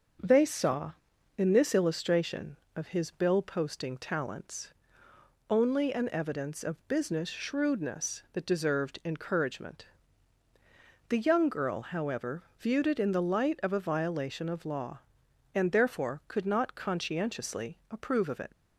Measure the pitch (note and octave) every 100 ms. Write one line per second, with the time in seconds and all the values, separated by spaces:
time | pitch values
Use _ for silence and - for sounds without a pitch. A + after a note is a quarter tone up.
0 | _ - F3+ C4 D4+ - E3 C3+ D#3 -
1 | _ _ _ - F#3+ G#3 D4 G3 F3 E3
2 | - E3+ E3 - D#3 C#3+ _ - D#3 F3+
3 | D#3 _ F3+ F#3+ F#3+ F#3 D3+ - C3 B2+
4 | - D#3+ C3+ - - - - _ _ _
5 | - - _ _ _ A3 A#3+ C4+ C#4+ -
6 | A#3+ E3 D#3 D3 C#3 D#3 - D#3+ _ D4+
7 | D4+ D#3+ F3 - - C#4+ D4 B3+ C#3+ D#3
8 | - - _ F#3 D#3+ F3 D3+ C#3 C3+ -
9 | E3+ D#3 - F3 C3+ - - - - _
10 | _ _ _ _ _ _ _ - - _
11 | _ A#3 C4+ E4+ D#4 - C3+ G2+ A#2 E3+
12 | D3 B2+ B2 D#3+ _ _ A3+ C4 D4+ D4
13 | G3+ F#3 F3 G3 C#4 D#4 F#3 G3 F3 D#3
14 | E3 D#3+ C3 - E3 E3+ D#3 C#3+ B2 C3+
15 | _ _ _ _ _ G3 F3+ G#3 A#3+ -
16 | C3 C#3+ _ G#3+ F#3+ G#3 B3+ - - F3
17 | - D#3+ A3+ - - G2 A#2 - _ A3
18 | - B3 D#3+ B2+ - _ _